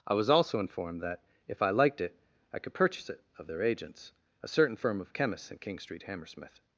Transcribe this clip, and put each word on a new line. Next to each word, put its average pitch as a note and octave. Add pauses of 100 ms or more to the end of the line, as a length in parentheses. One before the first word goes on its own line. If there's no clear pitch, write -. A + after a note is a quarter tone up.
I G#2
was G#2
also D3+
informed F2
that, F2 (280)
if -
I G2+
liked B2+
it, F2 (380)
I -
could -
purchase -
it - (160)
of D#2+
their D#2+
agents, A2 (300)
a -
certain C3
firm G#2
of F2+
chemists A2+
in -
King F#2
Street, -
Hammersmith. D#2+ (160)